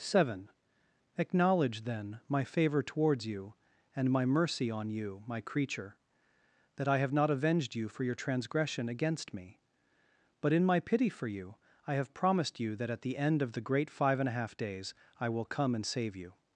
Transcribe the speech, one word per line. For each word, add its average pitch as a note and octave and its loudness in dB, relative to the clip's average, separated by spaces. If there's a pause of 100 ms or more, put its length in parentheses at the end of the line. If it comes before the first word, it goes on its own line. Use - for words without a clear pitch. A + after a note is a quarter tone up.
Seven A2+ 2 (680)
Acknowledge, F3 2
then, A2 -6
My C#3 0
favor D3+ 2
towards C#3+ 0
you, G2+ -6 (420)
and C3 0
My C3 2
mercy C3+ 0
on G#2+ -4
you, G#2+ -6
My A#2 -6
creature; A2+ -6 (800)
that C#3 -2
I C#3 4
have C3+ 2
not D3 4
avenged D3+ 2
you A2+ -2
for - -6
your B2 0
transgression C3 -2
against D#3 -2
Me, F#2 -14 (840)
but D3+ 4
in F3 6
My F3+ 4
pity A3+ 2
for C3+ -4
you G2 -6 (320)
I D3 -2
have C3+ -2
promised F#3 2
you A2 -2
that A2+ -4
at A#2 -6
the B2+ -2
end D3 2
of A#2+ -2
the A#2+ -4
great C3+ 0
five C3+ 2
and C3+ 2
a A#2 -2
half A#2 -4
days G2 -6 (240)
I A#2+ -2
will A2+ -2
come C3 0
and G#2+ -4
save A2 -4
you." F2+ -12 (220)